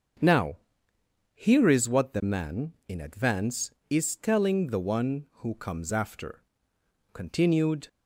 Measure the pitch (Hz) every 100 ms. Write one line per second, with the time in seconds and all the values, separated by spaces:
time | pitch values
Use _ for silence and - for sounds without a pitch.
0 | _ _ 160 156 78 - _ _ _ _
1 | _ _ _ _ - 269 214 131 113 123
2 | 131 104 101 98 78 90 156 _ - 170
3 | 147 - 131 147 214 - - _ _ 151
4 | - - - 220 196 190 160 101 90 110
5 | 127 139 143 _ 117 107 - 82 80 107
6 | 104 - - - _ _ _ _ _ _
7 | _ - 87 - 175 160 156 156 - _